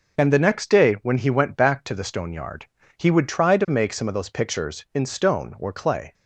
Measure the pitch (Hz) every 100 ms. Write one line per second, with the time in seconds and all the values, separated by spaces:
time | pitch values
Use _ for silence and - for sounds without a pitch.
0 | _ - 143 139 175 214 - 202 135 101
1 | 123 123 139 127 143 - 131 139 - 98
2 | 95 98 85 82 64 - - _ _ _
3 | 170 165 135 - 170 196 190 127 107 -
4 | 110 98 92 - 113 - 76 - - 143
5 | 131 - 190 107 60 - 98 - 160 90
6 | - _